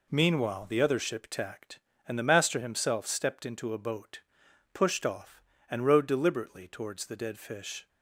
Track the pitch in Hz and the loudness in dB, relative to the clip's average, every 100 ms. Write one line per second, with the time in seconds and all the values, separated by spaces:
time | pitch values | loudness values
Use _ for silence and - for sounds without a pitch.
0 | _ 139 170 160 113 95 101 113 151 123 | _ 4 4 4 0 -2 -2 2 4 2
1 | - 117 - - 98 92 - - _ _ | -2 -8 -8 -6 -6 -10 -20 -20 _ _
2 | - 120 123 170 - 135 120 110 - 113 | -6 -2 6 6 4 -4 -4 -4 -2 -2
3 | - - 135 - 127 117 120 110 107 107 | -2 -2 -2 -4 -10 -6 -6 -4 -6 -8
4 | - - _ _ _ _ _ - 185 - | -10 -20 _ _ _ _ _ 0 0 2
5 | 123 98 - - _ _ _ 120 127 151 | -4 -6 -16 -20 _ _ _ 0 6 6
6 | 139 131 170 135 104 95 92 - 107 95 | 6 2 2 0 -8 -14 -16 -10 -10 -8
7 | - 110 113 104 - 107 95 - _ _ | -10 -6 -8 -8 -12 -10 -10 -12 _ _